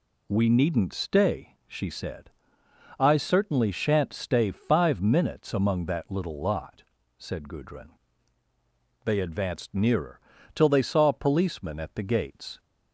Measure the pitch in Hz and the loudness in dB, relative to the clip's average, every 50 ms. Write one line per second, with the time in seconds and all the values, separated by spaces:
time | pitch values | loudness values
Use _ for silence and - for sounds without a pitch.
0 | _ _ _ _ _ _ 101 110 117 113 117 123 139 170 156 120 95 87 - - | _ _ _ _ _ _ 0 2 4 4 6 4 4 4 4 2 0 0 -4 -10
1 | - - - 196 208 156 85 - - - _ _ _ _ - - - 87 - - | -8 0 2 4 4 4 0 -4 -10 -18 _ _ _ _ -10 -8 -8 -6 -6 -8
2 | - 78 - - - - _ _ _ _ _ _ _ _ _ _ - - - - | -8 -8 -10 -10 -18 -20 _ _ _ _ _ _ _ _ _ _ -20 -20 -4 2
3 | 131 143 156 147 - - 185 190 208 _ 156 127 117 104 95 - - - 147 151 | 2 4 4 2 0 0 0 0 0 _ 0 2 2 0 0 -2 0 2 2 2
4 | 139 - - - - - 127 120 113 101 90 - - - 156 175 175 170 135 90 | 0 -2 -6 -16 -4 0 2 2 2 0 -2 -6 0 0 2 2 2 0 0 0
5 | 95 104 127 165 170 95 69 - - - - 98 98 101 95 90 87 82 87 82 | 2 2 2 2 2 0 -6 -8 -10 -6 -2 0 0 0 0 -2 -2 -4 -4 -6
6 | - - 98 98 87 85 76 71 76 95 107 87 - - _ - _ _ _ _ | -6 -6 -6 -6 -6 -6 -8 -4 -2 -2 -2 -2 -6 -10 _ -20 _ _ _ _
7 | _ _ _ _ - - 101 82 73 71 80 76 67 71 71 69 69 - _ _ | _ _ _ _ -8 -8 -8 -8 -6 -10 -12 -12 -12 -12 -16 -16 -16 -18 _ _
8 | _ _ _ _ _ _ _ _ _ _ _ _ _ _ _ _ _ _ _ _ | _ _ _ _ _ _ _ _ _ _ _ _ _ _ _ _ _ _ _ _
9 | _ 113 107 101 92 87 80 92 98 92 85 - - - - 95 104 117 123 90 | _ -2 0 0 -2 -2 -4 -4 -4 -4 -4 -8 -10 -6 -2 0 2 2 2 0
10 | 69 64 - _ _ _ _ - - - - - 156 147 143 139 127 - - 160 | -2 -6 -14 _ _ _ _ -20 -20 -20 0 2 4 4 4 2 2 2 2 4
11 | 151 147 139 _ - 143 143 165 190 170 - - - 82 76 78 80 - _ - | 4 4 2 _ 0 0 2 2 0 0 -4 -6 -8 -8 -6 -6 -8 -8 _ -8
12 | 101 95 117 107 78 67 _ _ - - - - _ _ _ _ _ _ | -4 0 0 0 -2 -4 _ _ -16 -16 -16 -18 _ _ _ _ _ _